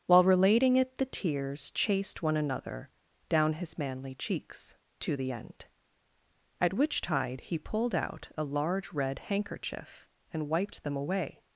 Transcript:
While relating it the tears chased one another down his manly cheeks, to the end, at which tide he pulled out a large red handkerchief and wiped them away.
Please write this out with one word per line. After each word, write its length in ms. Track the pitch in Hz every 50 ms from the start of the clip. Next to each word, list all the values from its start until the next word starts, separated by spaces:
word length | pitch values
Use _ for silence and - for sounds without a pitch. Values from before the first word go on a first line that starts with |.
| _
While 180 | - 175 180 180
relating 520 | 185 185 180 185 202 214 233 262 254 254
it 220 | 254 262 254 _
the 80 | - 269
tears 640 | - - - - 170 143 139 139 135 139 147 - -
chased 500 | _ - - - 202 190 196 - - -
one 160 | - 156 156
another 520 | 151 151 143 131 - - - 110 120 127 - _ _ _ _ _ _ _ _
down 240 | 165 156 156 156 156
his 240 | 160 180 - -
manly 380 | - 147 135 131 131 135 135 131
cheeks, 600 | - - - 196 156 - _ - - - - - _ _ _ _ _
to 160 | - - 147
the 160 | 131 135 131
end, 360 | 123 113 - - - _ - _ _ _ _ _ _ _ _ _ _ _ _ _ _ _ _ _ _ _
at 140 | 180 170 185
which 280 | 208 294 - - -
tide 400 | - - - 139 123 123 127 131
he 160 | - - 180
pulled 380 | 156 - - - 214 233 240 208
out 340 | 151 - - - - - - -
a 60 | - 151
large 500 | 139 139 143 147 170 185 196 185 - 185
red 260 | 147 135 135 139 139
handkerchief 880 | - - 196 202 208 - - - - - - - - - - - - _ _ _ _ _ -
and 160 | 156 151 147
wiped 340 | 156 170 196 202 - - -
them 120 | 147 143
away. 460 | 139 143 151 185 196 156 - - - _ _ _